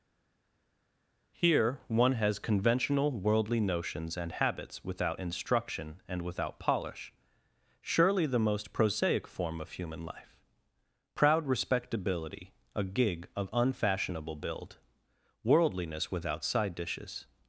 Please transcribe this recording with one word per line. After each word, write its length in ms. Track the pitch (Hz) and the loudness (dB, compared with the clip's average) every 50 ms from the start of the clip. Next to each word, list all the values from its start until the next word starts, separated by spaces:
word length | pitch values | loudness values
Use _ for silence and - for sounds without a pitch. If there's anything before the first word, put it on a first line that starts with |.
| _ _ _ _ _ _ _ _ _ _ _ _ _ _ _ _ _ _ _ _ _ _ _ _ _ _ _ | _ _ _ _ _ _ _ _ _ _ _ _ _ _ _ _ _ _ _ _ _ _ _ _ _ _ _
Here 440 | - - 170 160 131 110 117 139 - - - | 0 2 4 4 4 4 2 0 -4 -6 0
one 240 | 113 113 120 127 | 2 4 4 4
has 260 | 131 113 110 104 104 - | 4 4 2 2 0 0
conventional 720 | - - 107 98 98 117 120 127 - - 143 139 143 147 | 0 2 2 4 4 4 2 2 0 0 2 2 2 0
worldly 480 | 131 104 90 107 107 110 107 110 120 117 | 0 0 2 2 2 2 2 2 0 2
notions 580 | 107 98 90 85 85 - - 87 82 82 - | 2 2 0 0 -2 -4 -6 -6 -6 -4 -4
and 140 | 87 85 85 | -4 -6 -6
habits 540 | - - 139 123 90 82 82 - - - - | -2 0 0 0 0 -4 -10 -10 -14 -10 -8
without 360 | 90 90 - 92 85 85 - | -8 -4 -2 -2 -2 -2 -4
instruction 840 | 92 87 85 - - - 123 117 113 - - - 78 78 80 90 _ | -4 -6 -6 -6 -2 0 0 0 0 -4 -10 -8 -8 -10 -12 -14 _
and 140 | - 92 90 | -6 -6 -4
without 380 | 87 87 85 - 82 76 - _ | -4 -4 -4 -4 -4 -6 -6 _
polish, 540 | - - 135 110 80 80 - - - - _ _ _ _ _ _ _ _ _ _ _ _ _ _ | -2 0 0 0 -2 -6 -10 -12 -16 -16 _ _ _ _ _ _ _ _ _ _ _ _ _ _
surely 460 | _ - - - 165 190 202 196 165 | _ -2 2 4 4 4 4 2 2
the 140 | 139 127 117 | 2 2 4
most 320 | 110 107 104 104 - - | 4 4 2 0 -4 -8
prosaic 560 | - - 113 107 - - 190 185 143 104 - | 2 2 2 2 4 2 2 2 2 0 -2
form 320 | - - - 90 82 82 82 | -6 -6 -4 -4 -2 -2 -6
of 100 | 80 - | -8 -8
human 320 | - - 90 80 80 82 82 | -6 -8 -6 -6 -6 -8 -8
life; 400 | 82 - - - - _ _ _ _ _ _ _ _ _ _ _ _ _ _ _ _ _ | -10 -10 -12 -16 -20 _ _ _ _ _ _ _ _ _ _ _ _ _ _ _ _ _
proud 320 | - 151 147 156 165 156 | 2 4 4 4 2 2
respectability 1040 | 139 127 - - - 127 123 - - - 107 90 98 92 85 80 78 - - - - _ _ _ _ _ | 0 0 0 2 0 0 0 0 -2 -4 -2 0 0 -2 0 -2 -6 -8 -10 -14 -18 _ _ _ _ _
a 80 | - | -4
gig 460 | 101 95 95 123 123 104 87 82 85 - _ | -4 0 2 2 2 2 2 -2 -8 -8 _
of 120 | 104 98 95 | -4 -4 -2
unfashionable 840 | - 120 120 131 131 - - 101 95 95 - - 87 82 76 80 78 | 0 0 2 2 0 0 0 0 0 0 -2 -4 -4 -4 -4 -6 -6
build; 420 | 76 80 82 82 - - - - _ _ _ _ _ _ _ _ _ _ _ _ _ - | -6 -4 -6 -6 -6 -8 -12 -16 _ _ _ _ _ _ _ _ _ _ _ _ _ 2
worldliness 640 | 110 139 165 170 143 95 90 87 80 78 78 - - | 4 4 4 4 2 0 -2 -4 -4 -4 -6 -6 -4
without 340 | 95 85 82 80 76 78 - | -4 -4 -2 -2 -4 -4 -4
side 300 | - - 117 107 98 87 | -2 0 0 0 0 -4
dishes. 520 | - 85 - - - - - - - - _ _ _ _ | -6 -6 -6 -6 -8 -10 -12 -12 -14 -14 _ _ _ _